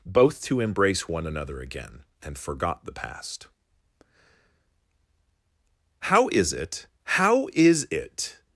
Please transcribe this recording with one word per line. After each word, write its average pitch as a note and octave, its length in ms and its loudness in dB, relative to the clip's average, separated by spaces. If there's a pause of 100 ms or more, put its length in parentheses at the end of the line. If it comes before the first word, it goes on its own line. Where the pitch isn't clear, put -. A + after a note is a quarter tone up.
Both B2+ 380 4
to C3 160 0
embrace G2 480 0
one E2 200 -4
another C#2+ 320 -8
again B1+ 440 -14 (200)
and D2 140 -12
forgot D2+ 480 -6
the - 60 -12
past." - 560 -14 (2500)
How A3+ 300 4
is - 240 2
it - 340 -8 (160)
how A#3 500 2
is E3 380 4
it - 500 -8 (140)